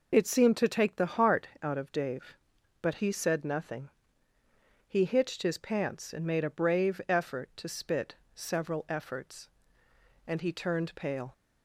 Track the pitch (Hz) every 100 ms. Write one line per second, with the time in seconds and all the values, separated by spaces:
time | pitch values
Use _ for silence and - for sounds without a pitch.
0 | _ 226 - - 240 220 233 - 208 -
1 | 175 - 226 170 - - 151 139 139 151
2 | 139 127 - - _ _ _ _ 170 -
3 | 202 202 - 160 151 147 - 120 139 _
4 | _ _ _ _ _ _ _ _ _ 196
5 | 180 254 254 - 180 160 - 214 160 156
6 | - - 165 160 151 - 170 180 190 185
7 | - 175 170 127 139 - 165 - - 156
8 | - - _ - - 165 165 160 - 156
9 | - 127 - - - _ _ _ _ _
10 | _ _ - 160 175 165 180 170 165 -
11 | 147 135 127 _ _ _